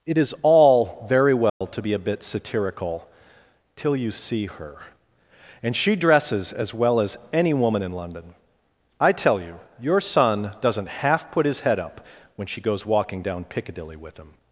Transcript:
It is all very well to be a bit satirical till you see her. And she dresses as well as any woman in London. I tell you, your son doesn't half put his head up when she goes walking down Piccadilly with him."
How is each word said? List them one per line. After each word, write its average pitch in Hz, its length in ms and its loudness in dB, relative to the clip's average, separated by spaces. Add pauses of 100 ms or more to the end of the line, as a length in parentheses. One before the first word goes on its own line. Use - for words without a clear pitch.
It 160 120 0
is 151 240 0
all 139 680 6
very 131 260 4
well 113 340 0
to - 140 -8
be 107 140 -2
a 101 60 0
bit 101 240 -4
satirical 95 880 -6 (640)
till 143 220 -2
you 120 160 -2
see 107 340 -4
her. 76 300 -14 (840)
And 120 140 -4
she 208 220 0
dresses 147 560 2
as 110 200 -6
well 117 280 2
as 104 180 -4 (140)
any 165 200 2
woman 113 300 0
in 90 100 -6
London. 85 420 -12 (680)
I 170 120 4
tell 131 280 2
you, 85 160 -12 (240)
your 160 200 0
son 107 600 0
doesn't 104 280 0
half - 440 -2
put 156 140 2
his 143 140 -2
head 107 200 0
up 80 240 -14 (320)
when 101 100 -8
she - 140 -10
goes 101 260 -2
walking 101 360 -2
down 87 220 -6
Piccadilly 82 520 -10
with 78 220 -18
him." 78 200 -20 (140)